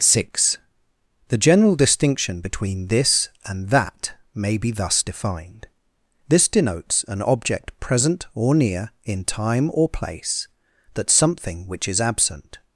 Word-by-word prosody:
Six, - - +4 0.7
The - - -1
general 185 - +6
distinction 135 - +2
between 95 0 -7
This 120 +6 +3
and 95 -1 -9
That - - -1 0.2
may 105 +1 -3
be 115 +3 -3
thus 100 -6 +1
defined: 95 +3 -9 0.6
this - - +6
denotes - - 0
an 100 +1 -7
object 115 +2 -2
present 155 +9 0
or 120 +5 +1
near, 115 - 0
in 95 -4 -7
time 115 - -1
or 160 +1 +1
place, 405 - -6 0.4
that - - -7
something 125 - +3
which 90 0 -6
is 95 - +1
absent. 115 -1 -1
110 Hz, 130 wpm, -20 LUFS, 95-140 Hz, 0.7 s, general